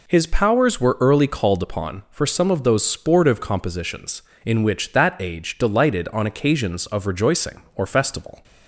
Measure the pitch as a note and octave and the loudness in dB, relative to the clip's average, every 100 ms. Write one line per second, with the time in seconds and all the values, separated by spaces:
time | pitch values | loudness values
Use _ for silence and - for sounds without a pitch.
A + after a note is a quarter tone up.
0 | _ F3 D#3+ - G#3 A#3+ B3+ - B2 - | _ 0 4 2 4 2 2 2 0 2
1 | B2+ C#3+ C#3 - G#2+ F#2+ F2+ F#2 D#2+ F#2+ | 4 4 2 0 0 0 -2 -6 -6 -10
2 | - - D3 - F3+ E3+ B2+ G#2+ - - | -16 -6 -4 0 0 2 2 2 0 -4
3 | D#3 F3 D#3 A2 - F#2+ F#2+ F2 E2 - | 2 4 4 2 -2 -4 -4 -8 -8 -10
4 | - - _ _ - A2 G#2+ F#2+ - C3 | -14 -16 _ _ -2 0 0 -2 -2 0
5 | E3+ - F#2 E2 - - A#2 G#2 D3+ F#2 | 0 -2 -10 -8 -12 -4 0 2 0 0
6 | E2 A2 G#2+ - C#3+ D#3 G2+ F2 - G#2 | -4 -4 -4 -2 -2 0 -2 -6 -6 -4
7 | G2 F2+ A#2 E3+ - - - - F#2+ C3 | -4 0 0 0 -6 -12 -16 -8 -2 -2
8 | C3+ - - - _ _ | -2 -8 -14 -20 _ _